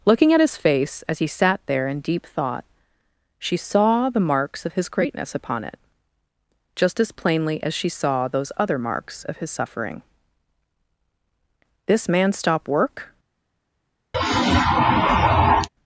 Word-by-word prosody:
Looking 230 Hz, +10 st, +6 dB
at 325 Hz, -, +6 dB
his 310 Hz, -4 st, +2 dB
face 140 Hz, 0 st, 0 dB
as 160 Hz, -, -3 dB
he 160 Hz, -, 0 dB
sat 190 Hz, +5 st, +1 dB
there 135 Hz, -1 st, -1 dB
in 140 Hz, +2 st, -4 dB
deep 165 Hz, +4 st, -4 dB
thought, -, -, -5 dB, 0.7 s
she 175 Hz, -, -2 dB
saw 225 Hz, +8 st, +2 dB
the 240 Hz, -3 st, -1 dB
marks 140 Hz, -6 st, -1 dB
of 170 Hz, -, -5 dB
his 185 Hz, -2 st, -3 dB
greatness -, -, -3 dB
upon -, -, -5 dB
it -, -, -12 dB, 1.0 s
just 180 Hz, +5 st, +1 dB
as 225 Hz, -, -1 dB
plainly 160 Hz, -3 st, -1 dB
as 150 Hz, -, -3 dB
she 180 Hz, +2 st, -2 dB
saw 135 Hz, -6 st, -2 dB
those 135 Hz, +1 st, -3 dB
other 205 Hz, -9 st, -1 dB
marks 115 Hz, -1 st, -7 dB
of -, -, -8 dB
his -, -, -8 dB
suffering. -, -, -6 dB, 1.8 s
This 220 Hz, +3 st, +2 dB
man 185 Hz, +2 st, +3 dB
stop 165 Hz, -6 st, -1 dB
work? 150 Hz, -, -2 dB
170 Hz, 135 wpm, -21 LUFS, 145-205 Hz, 1.8 s, Looking